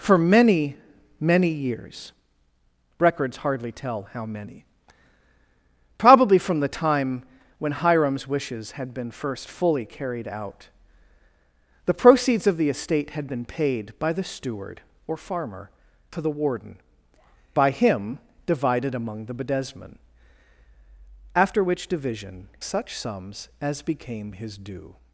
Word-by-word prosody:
For 195 -2 +6
many, 175 -5 +5 0.4
many 170 +3 +4
years, 130 - -7 0.9
records 150 -7 +2
hardly 135 -5 -4
tell 115 -6 -8
how 115 -2 -8
many, 105 -2 -12 1.3
probably 245 -5 +10
from 180 -3 -2
the 140 -1 -2
time 140 -6 0 0.4
when 150 -1 -2
Hiram's 145 -3 +2
wishes 125 -6 -5
had 130 -3 -10
been 120 -2 -7
first 135 0 -7
fully 160 -9 0
carried 120 -1 -8
out, 105 -1 -11 1.2
the 180 - +2
proceeds 245 -3 +7
of 195 -4 +4
the 155 -3 +1
estate 150 +2 -3
had 150 -2 -7
been 125 -3 -7
paid 120 -7 -3
by 160 +1 0
the 190 +3 -3
steward 115 - -9 0.2
or 160 +1 -5
farmer 155 - -8 0.4
to 170 - -6
the 155 -1 -1
warden, 130 -9 -4 0.8
by 140 -1 +4
him 135 - +1 0.3
divided 130 -5 0
among 110 -2 -7
the 125 - -10
bedesmen; 135 +1 -6 1.4
after 190 +2 +4
which 180 0 -2
division 105 - -6 0.2
such - - -5
sums 100 +2 -10
as 145 0 -4
became 115 -10 -7
his 105 +1 -12
due. 100 -3 -15
140 Hz, 125 wpm, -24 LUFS, 115-165 Hz, 1.4 s, probably